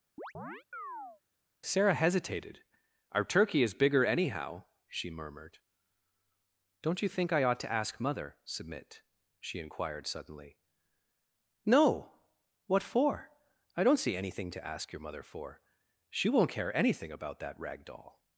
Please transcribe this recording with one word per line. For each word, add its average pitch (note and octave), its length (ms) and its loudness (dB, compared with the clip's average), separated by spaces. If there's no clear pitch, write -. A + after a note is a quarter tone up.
Sarah F#3+ 300 4
hesitated. D#3+ 680 -2
"Our G#2 120 2
turkey F3+ 380 4
is A2 180 2
bigger C#3 240 6
anyhow," F#2+ 600 -2
she - 220 -8
murmured. D#2 520 -10
"Don't F3 180 -2
you G3+ 80 0
think F3 240 -2
I D3+ 100 4
ought B2 180 4
to A2+ 120 -4
ask A2 260 -2
mother, A2+ 460 -2
Submit?" - 560 -10
she - 180 -8
inquired D#2 480 -6
suddenly. D2 520 -10
"No! A3+ 480 6
What F#3+ 160 2
for? - 480 0
I F3 80 0
don't C4+ 200 6
see G#2 120 2
anything F#2 360 -4
to - 160 -10
ask D#2 260 -8
your D#2 80 -10
mother D2+ 220 -10
for. - 400 -12
She - 180 -2
won't A#3+ 220 4
care G2+ 260 -2
anything C3 340 0
about D2 280 -8
that D2 200 -8
rag C#2+ 280 -8
doll." - 400 -18